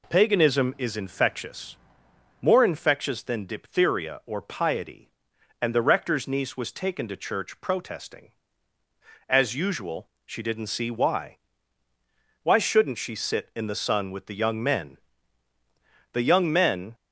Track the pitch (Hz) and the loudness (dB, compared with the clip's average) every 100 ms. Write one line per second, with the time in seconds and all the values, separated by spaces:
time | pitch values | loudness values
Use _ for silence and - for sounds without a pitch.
0 | _ 175 214 196 156 131 127 127 123 104 | _ 2 4 6 4 4 0 0 -4 -4
1 | 95 - 117 - - - - - _ _ | -8 0 0 0 -12 -12 -16 -18 _ _
2 | _ _ _ _ 135 233 226 151 160 143 | _ _ _ _ 4 6 6 2 2 2
3 | - 117 - 117 95 107 _ - 180 107 | -2 -6 -4 -4 -4 -10 _ 2 2 2
4 | 80 73 - 104 - - 165 120 78 53 | -4 -8 -6 -8 -8 -2 -2 -2 -6 -14
5 | _ _ _ _ _ _ 117 117 120 185 | _ _ _ _ _ _ 0 2 4 4
6 | - 147 135 135 131 - 117 - 190 180 | 2 -2 -2 -4 -4 -6 -8 -6 -6 -4
7 | 113 95 - 101 95 - - 185 - 80 | -8 -8 -6 -6 -6 -8 -4 -4 -4 -12
8 | - - - _ _ _ _ _ _ _ | -12 -18 -20 _ _ _ _ _ _ _
9 | - - - 131 123 123 190 175 90 82 | -20 -20 0 2 2 -2 -2 -2 -6 -8
10 | - _ - - 110 113 107 - 120 113 | -10 _ -12 -8 -6 -4 -6 -4 -6 0
11 | 143 113 71 _ _ _ _ _ _ _ | 0 0 -8 _ _ _ _ _ _ _
12 | _ _ _ _ 160 214 - 214 165 117 | _ _ _ _ 2 4 6 4 4 -2
13 | - 110 - 110 - 117 110 104 - 107 | -8 -8 -2 -4 -4 -6 -4 -4 0 0
14 | 95 95 - 101 110 110 127 117 73 - | -2 -8 -10 -2 -2 0 -2 -2 -4 -18
15 | _ _ _ _ _ _ _ _ _ _ | _ _ _ _ _ _ _ _ _ _
16 | _ 123 123 185 170 160 170 90 95 113 | _ -2 4 4 4 2 2 0 -8 -14
17 | _ | _